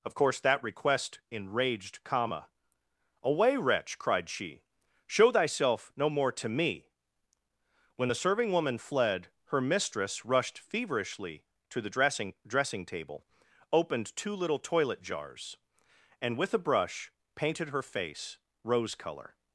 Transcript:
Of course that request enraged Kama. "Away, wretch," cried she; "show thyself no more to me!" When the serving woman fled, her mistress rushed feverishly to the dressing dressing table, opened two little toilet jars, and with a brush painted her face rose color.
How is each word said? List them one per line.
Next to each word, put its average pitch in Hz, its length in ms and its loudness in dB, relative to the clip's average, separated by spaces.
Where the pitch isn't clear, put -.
Of - 120 -8
course 135 240 2
that 135 240 2
request - 560 -2
enraged 107 720 -4
Kama. 110 440 -2
"Away, 202 340 4
wretch," 127 440 0
cried 92 300 0
she; 80 340 -10
"show 226 260 6
thyself 147 640 0
no 143 140 2
more 139 220 2
to - 180 -6
me!" 120 400 -2
When 123 120 0
the - 160 -2
serving 202 300 2
woman 147 240 2
fled, 107 500 0
her 139 160 0
mistress 151 600 -2
rushed 127 360 0
feverishly 104 840 -6
to 127 100 -4
the 104 80 -6
dressing 127 460 0
dressing 110 400 -2
table, 76 400 -10
opened 151 460 2
two 208 180 -6
little 160 240 0
toilet 139 420 0
jars, 76 540 -10
and 120 180 -2
with 190 160 -2
a 214 60 2
brush 123 500 0
painted 160 360 -2
her 135 140 -4
face - 540 -8
rose 117 320 0
color. - 420 -12